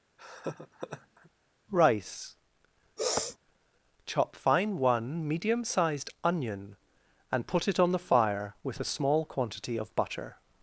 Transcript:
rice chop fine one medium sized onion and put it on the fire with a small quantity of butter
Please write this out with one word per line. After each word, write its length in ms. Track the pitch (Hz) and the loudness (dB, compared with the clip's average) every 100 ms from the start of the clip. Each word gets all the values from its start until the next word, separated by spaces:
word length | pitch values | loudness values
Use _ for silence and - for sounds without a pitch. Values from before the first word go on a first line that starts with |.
| _ _ - - 151 156 156 _ - - _ _ - _ _ _ _ | _ _ -20 -10 -10 -10 -18 _ -12 -12 _ _ -20 _ _ _ _
rice 640 | 190 156 110 - - - - _ _ _ _ _ - - - - - _ _ _ _ _ _ | 4 6 4 -4 -14 -16 -18 _ _ _ _ _ -6 -2 -2 -4 -12 _ _ _ _ _ _
chop 300 | - 151 - | -4 0 0
fine 420 | - - 147 208 185 | 0 2 4 2 2
one 480 | 127 117 117 165 156 | 2 2 -2 -4 -2
medium 380 | 165 208 240 | -2 0 -2
sized 460 | 233 - 165 143 - - | 0 0 2 0 -8 -2
onion 520 | 165 175 120 101 101 110 _ _ _ _ _ | -2 0 -2 -4 -10 -18 _ _ _ _ _
and 160 | 127 117 | -4 0
put 220 | 175 - | 0 2
it 100 | 190 | 2
on 120 | 180 | 2
the 80 | 180 | 2
fire 560 | - 123 110 101 104 - | 4 4 4 0 -6 -6
with 180 | 139 113 | -8 -6
a 40 | |
small 400 | - - 139 156 | -6 -2 0 0
quantity 540 | 156 - 117 - - 113 | 0 -2 -4 -4 -6 -4
of 180 | 110 | -2
butter 420 | - 98 - 117 - _ _ | -2 -2 -4 -10 -14 _ _